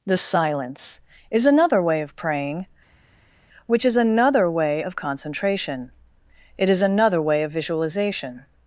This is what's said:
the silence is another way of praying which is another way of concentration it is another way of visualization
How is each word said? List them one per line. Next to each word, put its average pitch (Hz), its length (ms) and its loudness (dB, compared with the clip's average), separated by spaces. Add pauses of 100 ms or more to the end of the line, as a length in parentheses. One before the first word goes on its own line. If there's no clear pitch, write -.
the 190 140 0
silence 147 840 -2 (300)
is 233 160 2
another 285 340 4
way 160 200 0
of 147 140 -12
praying 151 520 -4 (1000)
which 233 180 0
is 240 120 4
another 233 520 4
way 160 340 0
of 180 140 -6
concentration 147 960 -6 (680)
it 190 120 0
is 190 120 4
another 196 400 2
way 151 220 0
of 151 80 -4
visualization 160 920 -4 (220)